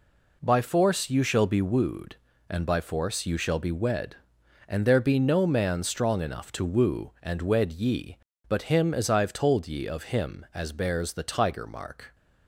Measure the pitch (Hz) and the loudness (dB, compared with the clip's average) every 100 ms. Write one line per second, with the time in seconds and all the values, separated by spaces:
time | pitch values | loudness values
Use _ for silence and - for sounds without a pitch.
0 | _ _ _ _ - 123 120 170 190 180 | _ _ _ _ 2 2 2 4 4 2
1 | - 131 131 117 104 101 92 123 87 - | 0 0 2 2 4 2 2 2 0 -4
2 | - - _ _ _ 87 82 85 - 80 | -12 -20 _ _ _ -4 0 -2 0 -4
3 | 87 - - 82 - 80 87 85 117 92 | -2 -4 -4 -2 0 -2 -2 -2 -2 -2
4 | 50 - _ _ _ _ - 101 107 131 | -6 -14 _ _ _ _ -6 0 4 4
5 | 131 135 131 170 180 127 98 87 87 - | 4 2 4 4 4 2 2 0 -2 -2
6 | 117 104 80 65 - - 90 104 117 60 | 0 0 -2 -6 -12 -4 0 2 2 0
7 | 52 _ 85 87 90 113 98 80 120 90 | -8 _ -6 -4 2 2 2 -2 -2 -2
8 | - - _ _ _ 104 - 160 165 135 | -6 -18 _ _ _ -4 2 2 2 0
9 | 113 107 104 - 143 123 85 73 57 82 | 2 2 2 0 2 2 0 -6 -6 -8
10 | - 123 73 50 - 87 82 78 92 87 | -4 -2 -2 -8 -14 -8 -8 -4 -2 -2
11 | 85 - - - 104 57 55 55 - - | -4 -6 -6 0 0 0 -12 -12 -12 -14
12 | - _ _ _ | -20 _ _ _